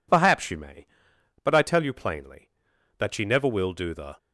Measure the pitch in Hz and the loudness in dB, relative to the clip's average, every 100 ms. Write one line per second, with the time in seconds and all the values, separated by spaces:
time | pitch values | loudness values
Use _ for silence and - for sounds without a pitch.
0 | _ 175 190 202 - 82 71 71 _ _ | _ 4 4 2 -2 -10 -12 -20 _ _
1 | _ _ _ _ - 151 147 170 147 - | _ _ _ _ 2 2 4 0 0 -6
2 | 104 78 67 67 _ _ _ _ _ _ | -6 -8 -12 -20 _ _ _ _ _ _
3 | 104 - 104 135 139 107 92 90 87 76 | -6 -4 -2 0 0 0 -2 -4 -8 -8
4 | 71 - _ | -14 -18 _